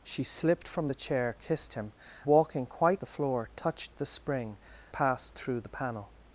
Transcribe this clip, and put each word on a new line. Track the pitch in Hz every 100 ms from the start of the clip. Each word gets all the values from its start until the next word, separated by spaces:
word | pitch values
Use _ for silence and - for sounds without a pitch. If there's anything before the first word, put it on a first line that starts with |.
She | - -
slipped | 131 - 165 170 -
from | -
the | 147
chair, | 135 - 139 120
kissed | 113 - 160 -
him, | - 104 - - -
walking | 139 151 160 147 123
quite | - 170 196
the | -
floor, | - 139 127 110 -
touched | 165 - - -
the | 143
spring | - - 135 110 101 - - -
passed | - 139 123 - -
through | - 123
the | - -
panel. | 131 113 101 - -